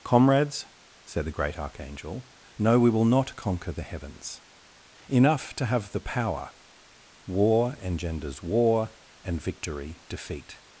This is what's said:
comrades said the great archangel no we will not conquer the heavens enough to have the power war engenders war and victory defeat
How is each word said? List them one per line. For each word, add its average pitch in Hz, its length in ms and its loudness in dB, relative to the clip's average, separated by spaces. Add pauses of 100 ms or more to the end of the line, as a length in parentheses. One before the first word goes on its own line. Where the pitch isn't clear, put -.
comrades 135 640 4 (360)
said 78 220 -4
the 80 60 -4
great 76 280 -4
archangel 73 720 -10 (260)
no 113 220 4
we 120 100 6
will 110 160 4
not 127 300 2
conquer 92 360 -4
the 78 100 -6
heavens - 600 -12 (680)
enough 135 460 4
to 139 100 -4
have 113 260 -2
the 98 100 -4
power 85 520 -4 (720)
war 110 520 2
engenders 80 640 -4
war 113 500 2 (320)
and 85 180 -4
victory 78 680 -8
defeat - 520 -12 (200)